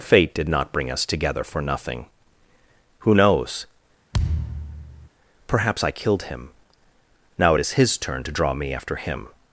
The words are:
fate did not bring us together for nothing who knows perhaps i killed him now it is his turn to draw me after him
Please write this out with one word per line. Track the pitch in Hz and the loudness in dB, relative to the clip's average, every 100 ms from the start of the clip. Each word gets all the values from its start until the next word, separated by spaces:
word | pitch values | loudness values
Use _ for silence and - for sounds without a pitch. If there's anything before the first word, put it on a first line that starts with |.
fate | - 104 80 | 6 6 6
did | - 78 | 0 0
not | 76 67 | 0 0
bring | 76 65 | -4 -4
us | 64 | -6
together | - 78 73 64 | -4 -2 -2 -4
for | - 80 | -6 -6
nothing | 71 69 - 60 - _ _ _ _ _ _ _ _ _ | -4 -6 -6 -10 -14 _ _ _ _ _ _ _ _ _
who | 110 | 4
knows | 104 101 80 62 - - _ _ _ _ - - - - - - - - - - _ _ _ - | 6 6 4 0 -10 -14 _ _ _ _ -2 0 -2 -4 -10 -12 -14 -18 -20 -20 _ _ _ -4
perhaps | 117 107 - | -2 0 -2
i | 76 | -4
killed | - 110 98 | -2 -2 -2
him | - 64 65 _ _ _ _ _ _ _ _ - | -2 -12 -14 _ _ _ _ _ _ _ _ 2
now | 87 | 4
it | 78 | 4
is | 71 | 0
his | - 123 - | 2 2 0
turn | - 65 | -6 -8
to | 64 | -6
draw | 73 76 | -2 0
me | 69 69 | -2 -6
after | 65 - | -8 -8
him | 71 - 65 53 _ _ | -8 -6 -8 -10 _ _